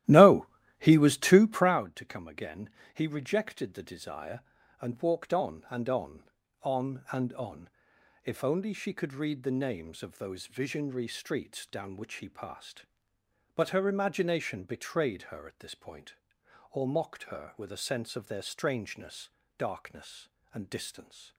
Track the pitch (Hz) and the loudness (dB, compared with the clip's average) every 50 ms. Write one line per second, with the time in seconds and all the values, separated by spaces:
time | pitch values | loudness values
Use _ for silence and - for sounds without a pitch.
0 | _ - 143 160 196 190 123 78 - - _ _ _ _ _ _ - 156 160 151 | _ 10 12 12 12 12 12 8 0 -10 _ _ _ _ _ _ 8 8 8 10
1 | 147 143 131 - - - 185 196 220 214 - - 180 180 180 143 104 87 - - | 8 6 6 4 6 10 10 10 10 8 4 2 2 4 4 0 -2 -6 -14 -18
2 | - - - 104 87 80 76 - 104 78 78 92 107 - _ - - - _ - | -16 -12 -12 -12 -12 -12 -12 -12 -12 -10 -10 -12 -14 -14 _ -20 -20 -18 _ -6
3 | 160 156 147 151 131 - - 214 214 - - - 135 98 87 101 82 - 90 85 | -4 -4 -4 -8 -4 -2 -2 -2 -2 -4 -8 -8 -10 -8 -8 -14 -14 -14 -16 -14
4 | - - 76 73 76 80 101 131 _ _ _ _ _ _ _ _ - 120 120 - | -12 -12 -12 -10 -10 -12 -12 -14 _ _ _ _ _ _ _ _ -8 -8 -6 -2
5 | - 170 170 165 - - 170 175 143 95 80 78 - - 127 120 117 123 127 117 | -2 -2 -2 -2 -2 -2 -2 -2 -2 -4 -8 -14 -14 -10 -8 -6 -2 -2 -2 -2
6 | 80 73 73 - - _ _ _ _ _ _ _ - 143 131 127 127 135 135 127 | -2 -6 -14 -20 -20 _ _ _ _ _ _ _ -6 -4 -2 -2 -4 -4 -8 -10
7 | - - - 131 127 120 - - 123 101 78 76 87 - _ _ _ _ _ _ | -10 -8 -4 -4 -4 -4 -4 -8 -10 -10 -12 -16 -20 -20 _ _ _ _ _ _
8 | _ _ _ _ _ 127 110 - - 131 156 185 196 220 190 - - 208 185 - | _ _ _ _ _ -10 -8 -4 -2 -2 -2 -2 -4 -6 -8 -6 -8 -8 -6 -6
9 | 180 147 135 135 151 151 147 127 127 139 127 131 139 131 110 85 80 82 - - | -8 -8 -6 -6 -4 -4 -4 -4 -4 -2 -2 -2 -2 -2 -4 -6 -10 -14 -12 -12
10 | - 92 - - 107 98 95 92 - - - 127 135 131 - 151 147 139 127 127 | -14 -14 -12 -10 -10 -8 -8 -10 -12 -14 -6 -6 -6 -6 -4 -6 -6 -6 -6 -6
11 | 120 113 - - - - 165 123 - - - - - _ - 107 98 98 95 98 | -6 -6 -8 -12 -8 -6 -6 -6 -6 -8 -14 -16 -14 _ -12 -12 -10 -10 -12 -12
12 | 110 - - - - 95 _ - - 85 - - - - - - - _ _ _ | -12 -12 -12 -14 -14 -16 _ -14 -14 -14 -14 -16 -18 -20 -20 -20 -20 _ _ _
13 | _ _ _ _ _ _ _ _ _ _ _ - 160 - - 190 190 202 196 196 | _ _ _ _ _ _ _ _ _ _ _ -2 -2 0 0 0 0 0 0 0
14 | 196 196 156 - 180 170 170 160 - - - 98 92 - - - - - - 170 | -2 -2 -2 -2 -2 0 0 -2 -4 -6 -8 -10 -8 -10 -10 -10 -10 -4 -2 0
15 | 156 127 98 87 - - 82 78 73 78 _ _ - - - _ - - 80 76 | 0 0 -2 -6 -12 -14 -16 -14 -16 -18 _ _ -20 -20 -20 _ -18 -18 -18 -18
16 | 76 - - _ _ _ _ _ _ _ - - - - - 139 135 131 143 165 | -20 -20 -20 _ _ _ _ _ _ _ -20 -20 -20 -8 -6 -4 -2 0 0 -2
17 | - - - - - - - 73 73 - - - 104 95 104 - - - 135 120 | -2 -4 -10 -18 -14 -14 -14 -14 -14 -16 -14 -14 -12 -12 -10 -10 -6 -4 -4 -4
18 | 113 - - 123 104 - 107 98 - - - - - 151 131 117 101 - - 110 | -6 -8 -10 -10 -10 -8 -10 -10 -8 -10 -8 -4 -2 -2 -2 -4 -6 -10 -12 -14
19 | - - - - - - _ _ _ _ _ - 131 107 92 - _ - - - | -14 -16 -16 -18 -18 -20 _ _ _ _ _ -6 -6 -6 -6 -8 _ -18 -18 -18
20 | - - - - - _ _ _ _ _ - 117 98 - - - - - - - | -20 -20 -20 -20 -20 _ _ _ _ _ -14 -14 -10 -10 -10 -10 -10 -10 -14 -18
21 | - - - - - - _ | -20 -20 -20 -20 -20 -20 _